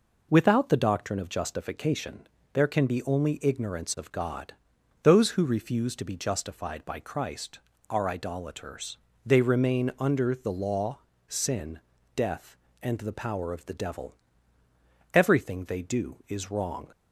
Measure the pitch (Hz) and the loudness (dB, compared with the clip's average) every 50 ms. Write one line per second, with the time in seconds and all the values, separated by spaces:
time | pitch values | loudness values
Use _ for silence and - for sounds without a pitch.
0 | _ _ _ _ _ _ 156 160 - 208 208 247 277 - 156 123 120 110 104 101 | _ _ _ _ _ _ 4 6 8 8 6 6 4 2 2 2 4 2 2 0
1 | - - 107 98 90 87 - 92 85 - _ 87 - - 92 - - 156 147 - | -2 -6 -6 -6 -6 -4 -4 -4 -4 -4 _ -8 -8 -8 -10 -4 -2 -2 -2 -2
2 | - - - - - _ _ _ _ _ _ 135 147 143 - 156 139 123 123 123 | -4 -12 -12 -14 -20 _ _ _ _ _ _ 2 2 2 4 2 2 2 0 -2
3 | - 139 139 139 147 151 151 - - 139 123 120 113 104 90 82 82 - - - | 0 0 0 0 2 0 -2 0 0 0 0 0 -4 -4 -4 -6 -6 -6 -8 -8
4 | 90 - - 95 85 82 71 67 69 - - _ _ _ _ _ _ _ _ _ | -8 -8 -6 -6 -4 -4 -6 -8 -12 -14 -20 _ _ _ _ _ _ _ _ _
5 | - 147 170 214 226 - - - 175 135 117 110 - - 123 117 113 123 - - | 8 8 8 8 6 4 2 0 2 2 2 0 0 -2 -2 -2 -2 -2 -4 -6
6 | 101 107 95 85 - 104 98 - - - 92 - 92 80 78 80 - - - 80 | -8 -8 -8 -6 -4 -2 -2 -2 -4 -8 -10 -8 -8 -8 -8 -10 -10 -10 -12 -10
7 | _ - - 147 135 87 73 - - - - - _ _ _ _ _ _ 110 107 | _ -8 -8 -6 -6 -6 -8 -10 -12 -14 -16 -20 _ _ _ _ _ _ -2 0
8 | 98 92 87 87 - 92 87 92 87 76 - - - 73 - - - - - _ | 0 0 -4 -4 -6 -6 -6 -6 -8 -10 -12 -12 -14 -14 -14 -12 -14 -14 -14 _
9 | _ _ _ _ _ 113 135 127 123 123 123 123 131 127 127 127 123 123 - - | _ _ _ _ _ 4 4 6 6 6 4 4 4 2 2 0 0 -2 -2 -2
10 | 131 139 143 131 127 123 127 127 - 107 90 92 98 101 101 98 101 113 139 - | 0 0 2 2 0 0 -2 -2 -4 -6 -4 -2 -2 -2 0 -2 -2 -4 -6 -10
11 | _ _ _ _ _ _ - - - - 135 101 78 78 80 - _ _ _ _ | _ _ _ _ _ _ -6 -4 -2 -2 -2 -4 -6 -8 -12 -14 _ _ _ _
12 | _ _ _ - 120 101 87 - - - - _ _ _ _ _ - 127 120 107 | _ _ _ -2 0 0 -2 -6 -8 -20 -20 _ _ _ _ _ -4 -4 -4 -2
13 | 104 107 - - - 117 107 95 87 85 87 82 - - - - 104 87 82 - | -4 -8 -8 -6 -6 -4 -4 -4 -4 -4 -6 -8 -8 -12 -8 -6 -6 -6 -6 -8
14 | 64 - _ _ _ _ _ _ _ _ _ _ _ _ _ _ _ _ _ _ | -12 -12 _ _ _ _ _ _ _ _ _ _ _ _ _ _ _ _ _ _
15 | _ _ - 175 185 - 185 120 - - 92 92 92 - 92 90 87 - 123 123 | _ _ 4 6 6 6 4 2 2 -4 -8 -8 -6 -6 -6 -6 -4 -2 -2 -2
16 | 90 65 - - - - 101 101 92 - 104 104 95 87 73 69 78 - - _ | -2 -4 -8 -14 -10 -8 -6 -6 -6 -4 -4 -4 -4 -4 -6 -10 -12 -16 -20 _
17 | _ _ | _ _